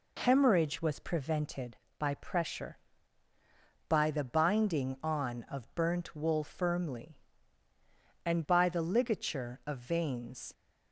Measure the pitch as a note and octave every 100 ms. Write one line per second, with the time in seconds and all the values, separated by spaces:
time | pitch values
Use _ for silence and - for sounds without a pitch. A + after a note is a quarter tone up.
0 | _ - - C4+ C#4 F#3 D#3 - D#3+ -
1 | - E3 C3+ D#3 D3 - B2 - _ _
2 | D3 C#3+ - F3+ D#3+ - C3 - _ _
3 | _ _ _ _ _ _ _ _ _ D#3
4 | D#3 D3 B2+ D#3+ E3 G#3+ G#3+ D#3+ C3 C3
5 | D#3+ D3+ C3 A#2+ - C#3 - - E3 F3
6 | - D3+ D#3+ D#3 D3+ - F3 F3 E3+ A#2+
7 | - - _ _ _ _ _ _ _ _
8 | _ _ F3 E3+ D3+ F3 F3+ E3+ E3 G#3+
9 | B3 A3 - C#3+ A#2+ B2+ - C3+ A#2+ E3+
10 | D#3+ B2 A#2+ B2+ - - _ _ _